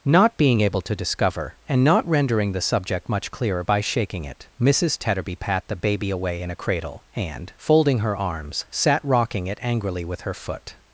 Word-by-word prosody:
Not 190 +11 +6
being 130 -7 +4
able 100 -2 +2
to - - -4
discover, - - -2
and 130 -1 +4
not 160 +4 +5
rendering 120 - +2
the 95 - -3
subject 95 -2 -1
much 100 - -2
clearer 95 -7 -2
by 105 +3 +2
shaking 100 - -2
it, 70 -3 -13
Missus 140 +6 +3
Tetterby 95 -1 -2
pat 95 -1 -2
the - - -4
baby 105 +2 -1
away 90 -2 -3
in 90 - -6
a 90 - -6
cradle, - - -4
and, 90 +2 -6
folding 150 -6 +4
her 105 -1 -1
arms, 80 -6 -4
sat - - +3
rocking 120 -8 +1
it 100 - -5
angrily 100 -8 -2
with 90 0 -7
her - - -5
foot. - - -10
105 Hz, 190 wpm, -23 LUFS, 90-125 Hz, -, Not